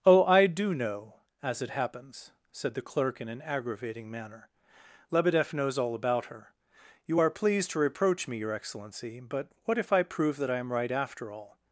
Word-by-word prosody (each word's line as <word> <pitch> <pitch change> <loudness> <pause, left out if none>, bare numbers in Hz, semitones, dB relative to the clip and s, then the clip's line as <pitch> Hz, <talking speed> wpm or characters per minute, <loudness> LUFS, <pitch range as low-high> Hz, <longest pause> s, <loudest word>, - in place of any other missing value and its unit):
"Oh, 185 0 +10
I 190 +1 +9
do 195 +2 -1
know, 110 -6 -5 0.3
as - - -3
it - - -4
happens," 125 0 -6 0.2
said - - -5
the - - -5
clerk 130 -2 -2
in 115 - -8
an 115 +2 -9
aggravating 120 -6 -6
manner. 115 0 -12 0.6
"Lebedeff 170 -2 +3
knows 140 -3 -1
all 120 -3 0
about 120 0 0
her. - - -17 0.5
You 165 +1 +2
are 160 -1 +6
pleased 200 -2 +1
to 155 - -2
reproach 175 +4 +2
me, 120 -3 -6
your 110 0 -4
excellency, 110 +2 -9
but 135 +3 -6 0.2
what 230 +1 0
if 225 - -2
I 185 -2 +6
prove 155 -4 -1
that 140 -2 -2
I 125 - +1
am 125 0 -6
right 120 +1 -1
after 130 -5 -4
all? 105 0 -15
130 Hz, 195 wpm, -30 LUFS, 115-165 Hz, 0.6 s, Oh